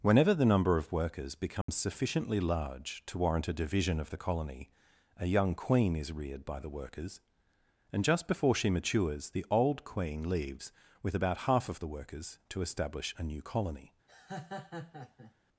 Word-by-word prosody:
Whenever 130 - +8
the 135 - +5
number 95 -5 +6
of 80 -1 -4
workers 80 -5 -3
becomes - - -4
sufficiently 125 -6 0
large 80 -7 -3
to - - -7
warrant 80 -2 +2
a 90 - 0
division 85 +2 +1
of 75 - -6
the - - -7
colony, 75 -7 -5 0.5
a 90 - -3
young 95 -1 +4
queen 110 -2 +3
is 75 0 -5
reared 70 -3 -8
by 70 0 -7
the 75 +3 -10
workers 70 -3 -9 0.7
and 100 +1 +1
just 170 +1 +4
before 145 -9 +4
she 105 - +3
matures, 85 -5 +1
the - - -4
old 135 +7 +4
queen 80 -5 -4
leaves 75 -7 -3 0.3
with - - -2
about 95 -1 +1
half 125 -4 +3
of 90 - -6
the 85 - -6
workers 75 -2 -10
to - - -3
establish - - -3
a - - -6
new 75 -2 -6
colony. 80 - -4
85 Hz, 165 wpm, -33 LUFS, 75-105 Hz, 0.7 s, Whenever